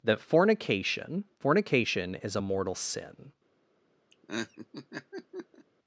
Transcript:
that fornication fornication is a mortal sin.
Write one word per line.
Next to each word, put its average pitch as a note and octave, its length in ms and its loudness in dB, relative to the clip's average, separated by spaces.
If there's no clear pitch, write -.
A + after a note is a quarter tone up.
that A2 160 2
fornication E3+ 1040 2
fornication B2 840 2
is G#2 140 -6
a G#2 60 0
mortal F#2+ 360 -2
sin. - 600 -10